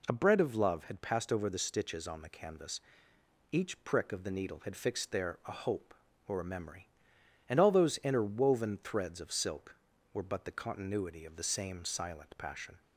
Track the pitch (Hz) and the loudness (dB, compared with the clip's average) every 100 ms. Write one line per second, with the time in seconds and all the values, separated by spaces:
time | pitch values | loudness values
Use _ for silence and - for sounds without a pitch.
0 | - 120 190 208 156 110 101 82 - 98 | -2 2 6 6 4 4 2 2 -6 -10
1 | - 113 - 113 104 92 - 110 - 82 | -2 -2 2 0 0 -2 -2 -2 -2 -6
2 | 82 80 80 - 82 78 78 - _ - | -6 -8 -12 -12 -12 -10 -10 -10 _ -20
3 | _ _ _ _ _ 151 185 - - 127 | _ _ _ _ _ -2 -2 -8 0 0
4 | - 95 98 95 95 80 - 92 123 - | 2 -6 -2 -2 -2 -6 -10 -2 -2 -2
5 | - 104 90 82 - - - 101 _ - | -2 -2 -2 -4 -12 -4 -2 -2 _ -20
6 | _ _ - 95 85 92 78 78 - _ | _ _ -6 -4 -4 -8 -8 -14 -20 _
7 | _ _ _ _ - 131 208 190 165 - | _ _ _ _ 0 6 8 8 6 4
8 | 143 131 104 107 135 127 110 101 - 107 | 2 2 2 4 4 6 2 -4 -2 -2
9 | 87 85 80 - 98 73 - - _ _ | -2 -6 -6 -2 -2 -4 -12 -20 _ _
10 | _ - 92 95 - - 120 101 98 104 | _ -6 -4 -4 -4 -6 -6 -6 -2 -2
11 | 90 82 80 82 - - 95 90 85 - | -2 -8 -14 -6 -4 -2 -4 -6 -6 -6
12 | 87 80 - - 76 69 - - _ | -6 -8 -14 -10 -10 -8 -12 -16 _